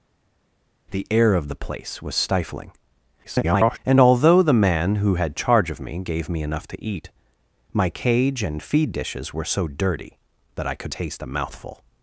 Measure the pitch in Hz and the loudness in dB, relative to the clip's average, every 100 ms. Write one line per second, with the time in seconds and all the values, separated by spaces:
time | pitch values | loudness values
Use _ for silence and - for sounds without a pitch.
0 | _ _ _ _ _ _ _ _ _ 95 | _ _ _ _ _ _ _ _ _ -6
1 | - 110 113 92 71 71 - 71 - - | 0 4 4 4 0 -6 -6 -6 -10 -10
2 | 80 - - 95 85 62 50 _ _ _ | -8 -6 -2 -2 -2 -10 -12 _ _ _
3 | _ _ - - 165 170 113 - - 131 | _ _ -4 -2 2 4 2 0 2 6
4 | 127 123 151 180 160 120 98 82 87 104 | 6 6 6 6 4 4 4 2 0 0
5 | 101 87 82 73 - 117 82 71 64 82 | 2 2 -2 -2 2 2 2 -6 -8 -8
6 | 87 82 82 82 76 78 - - 110 95 | -4 -4 -2 -4 -2 -6 -8 -10 -6 -8
7 | - _ _ _ _ _ _ 104 92 - | -10 _ _ _ _ _ _ -2 -2 0
8 | 123 120 135 127 95 76 - 151 143 80 | 0 2 0 -2 -4 -4 0 0 0 -4
9 | 64 - 67 78 76 - 82 71 95 73 | -6 -8 -6 -6 -4 -4 -4 -2 -2 -2
10 | - _ _ _ _ - 71 67 - - | -8 _ _ _ _ -8 -8 -6 -10 -8
11 | 82 - 65 71 69 - - - _ _ | -8 -8 -8 -6 -6 -10 -16 -16 _ _